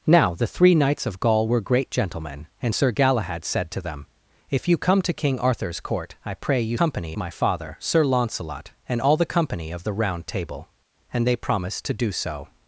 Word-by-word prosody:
Now, 155 - +7
the 115 +8 -1
three 180 +10 +6
knights 145 -4 +3
of 100 -7 -4
Gaul 110 0 +3
were 120 0 +2
great 125 +5 +1
gentlemen, 80 - -4
and 115 -3 -1
Sir 125 +3 +2
Galahad 105 - +1
said 90 0 -1
to 95 - -4
them: 75 -5 -8 0.4
"If 135 +5 -1
you 170 - +6
come 190 +3 +3
to 175 -1 -1
King 140 -6 -1
Arthur's 120 -9 -1
court - - -5
I - - -5
pray 130 -3 0
you 115 +1 -2
company 85 - -1
my - - -4
father, - - -2
Sir 160 -2 +3
Launcelot, 115 - -2 0.2
and 120 -2 -1
all 145 +3 +5
the 170 - 0
company 85 - -1
of 85 0 -8
the 105 - -2
Round 95 -5 -2
Table," - - -6 0.4
and 120 -1 +1
they 125 - +4
promised 100 -4 -3
to - - -2
do 110 -2 -2
so. - - -4
120 Hz, 210 wpm, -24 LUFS, 90-135 Hz, 0.4 s, Now